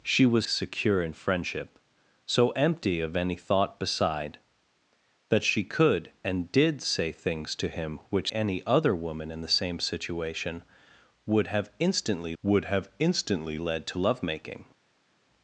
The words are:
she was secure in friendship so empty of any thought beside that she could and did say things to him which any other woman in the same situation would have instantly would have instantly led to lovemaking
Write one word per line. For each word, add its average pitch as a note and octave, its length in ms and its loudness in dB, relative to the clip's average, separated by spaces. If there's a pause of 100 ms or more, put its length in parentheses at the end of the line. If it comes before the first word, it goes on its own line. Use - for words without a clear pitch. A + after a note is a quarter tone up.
she - 220 4
was A#2 220 4
secure - 580 0
in D#2+ 100 -4
friendship F2 640 -4 (460)
so - 260 4
empty C3 500 0
of D#2+ 140 -4
any F2+ 200 0
thought G2 440 0
beside D#2 600 -2 (880)
that G#2+ 140 4
she - 200 0
could G#2 480 2 (140)
and F#2 260 -2
did D3 300 4
say E2 300 -2
things D#2+ 460 -4
to F2 120 -4
him D#2 300 -6 (100)
which F#2+ 240 -2
any G#2 400 -2
other C3+ 280 2
woman D#2+ 360 -6
in D#2+ 100 -8
the D#2 80 -8
same F2 320 -2
situation E2 800 -6 (640)
would G#2 220 4
have G#2 220 -2 (100)
instantly F#2 640 0
would G2 240 4
have G2 240 -2 (100)
instantly D#2+ 580 0
led E2 300 -4
to - 120 -6
lovemaking F2+ 680 -2 (760)